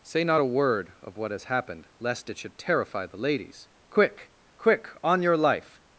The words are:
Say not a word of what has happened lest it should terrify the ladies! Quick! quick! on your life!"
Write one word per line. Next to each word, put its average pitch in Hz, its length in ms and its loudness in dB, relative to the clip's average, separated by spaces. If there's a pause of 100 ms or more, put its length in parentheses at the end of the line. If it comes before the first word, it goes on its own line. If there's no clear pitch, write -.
Say 165 200 -2
not 160 180 2
a 139 60 2
word 123 480 0 (100)
of 98 140 -14
what 107 140 -6
has 98 140 -8
happened 107 420 -6 (120)
lest 120 300 -6
it 101 80 -10
should - 200 -16
terrify 107 480 -2
the 92 120 -18
ladies! 127 500 -6 (220)
Quick! - 420 0 (260)
quick! - 300 2 (160)
on 175 180 2
your 175 140 4
life!" 143 460 0 (160)